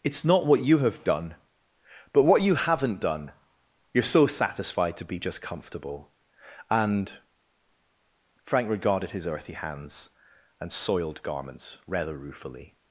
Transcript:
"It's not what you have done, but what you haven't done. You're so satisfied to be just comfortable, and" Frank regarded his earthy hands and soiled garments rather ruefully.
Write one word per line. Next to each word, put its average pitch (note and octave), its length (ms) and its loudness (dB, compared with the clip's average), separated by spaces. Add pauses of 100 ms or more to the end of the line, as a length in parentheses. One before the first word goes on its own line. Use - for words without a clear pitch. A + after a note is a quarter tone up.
"It's - 220 0
not E3+ 220 4
what C#3 180 6
you D3+ 140 4
have B2+ 240 0
done, E2 320 -2 (760)
but C#3+ 120 6
what F3+ 180 6
you G3 140 4
haven't C3+ 440 0
done. D#2 340 -4 (600)
You're B2 100 4
so D#3 220 6
satisfied - 720 0
to F2+ 80 -8
be F2+ 140 -8
just - 240 -4
comfortable, D2 680 -12 (600)
and" G#2 480 0 (1200)
Frank B2 240 0
regarded G2 440 0
his F2 160 -6
earthy D#2 260 -8
hands D2 560 -8 (500)
and F2 120 -6
soiled E2+ 500 0
garments C2+ 640 -10
rather D#2+ 320 -4
ruefully. C2+ 600 -16 (140)